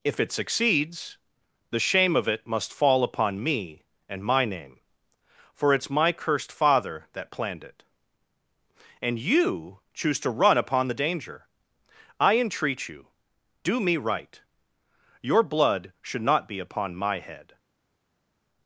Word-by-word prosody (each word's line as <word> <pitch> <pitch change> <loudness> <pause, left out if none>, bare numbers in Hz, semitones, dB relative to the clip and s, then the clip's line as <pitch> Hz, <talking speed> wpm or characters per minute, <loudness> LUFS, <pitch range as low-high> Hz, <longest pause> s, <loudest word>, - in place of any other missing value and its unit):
If - - -2
it - - 0
succeeds, 170 -8 0 0.5
the 115 - -2
shame 185 +4 +4
of - - +1
it 110 +2 -2
must 110 -1 -3
fall 130 -3 +4
upon 100 -4 -1
me 105 - -3 0.3
and 95 0 -8
my 130 +4 +3
name, 85 - -10 0.7
for 145 -1 +3
it's 135 0 0
my 155 +4 +3
cursed 155 -4 -3
father 135 - +2
that - - -10
planned - - -6
it. - - -20 1.2
And 120 -1 -2
you 330 - 0
choose 150 -5 -1
to - - -1
run 120 +1 +5
upon 130 +2 +1
the 120 - -3
danger. 150 +1 -4 0.7
I 215 +4 +6
entreat 155 - -2
you, - - -17 0.6
do 210 +9 0
me 175 -4 +2
right. - - -5 0.8
Your 220 - +4
blood 100 - 0
should 125 - -7
not 150 +5 +2
be 100 -2 -7
upon 95 0 -6
my 100 +1 -2
head." - - -16
135 Hz, 140 wpm, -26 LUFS, 110-160 Hz, 1.2 s, I